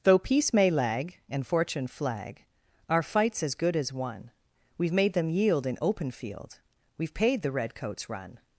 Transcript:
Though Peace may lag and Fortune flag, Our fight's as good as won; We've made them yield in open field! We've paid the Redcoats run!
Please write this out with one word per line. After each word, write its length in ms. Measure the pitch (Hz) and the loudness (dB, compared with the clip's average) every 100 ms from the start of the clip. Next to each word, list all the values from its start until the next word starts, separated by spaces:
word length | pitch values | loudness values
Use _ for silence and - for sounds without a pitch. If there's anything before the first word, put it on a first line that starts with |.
Though 140 | - 185 | 6 6
Peace 340 | - 277 - | 4 0 2
may 200 | 214 190 | 4 4
lag 460 | 156 120 117 170 - _ | 2 0 -2 -6 -12 _
and 160 | 139 | -6
Fortune 420 | 127 165 165 151 127 | 0 0 0 -4 -6
flag, 580 | - 139 110 104 143 _ _ _ _ - | -4 -4 -4 -10 -14 _ _ _ _ -2
Our 140 | 165 | -2
fight's 400 | 156 214 226 - | 2 2 2 0
as 100 | 147 | -6
good 220 | - 170 | 0 0
as 180 | 165 131 | 0 -4
won; 380 | 131 127 104 117 _ _ _ _ - | -6 -8 -8 -16 _ _ _ _ -4
We've 140 | 175 | 0
made 220 | 185 202 | 2 2
them 160 | 185 160 | 2 0
yield 380 | 175 214 156 131 | 2 2 2 0
in 100 | 120 | -2
open 320 | 170 214 135 | -2 0 -4
field! 480 | - 110 95 - - _ _ _ - | -6 -10 -10 -14 -18 _ _ _ -8
We've 160 | 160 | -6
paid 280 | - 226 262 | 0 2 2
the 100 | 143 | -2
Redcoats 580 | 131 117 - 117 101 - | -2 -4 -6 -8 -8 -8
run! 300 | 101 92 - _ | -10 -10 -18 _